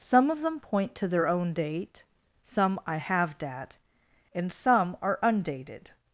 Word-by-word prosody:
Some 255 +4 +6
of 320 -1 -1
them 320 -1 -2
point 200 -6 -2
to 195 - -2
their 175 -2 +2
own 175 0 +1
date, 165 +2 -5 0.4
some 195 -5 +1
I 160 -1 -2
have 175 -1 0
dat, 130 -3 -9 0.5
and 175 +1 -3
some 205 -3 +3
are 195 +1 0
undated. 180 - -1
180 Hz, 155 wpm, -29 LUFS, 165-215 Hz, 0.5 s, Some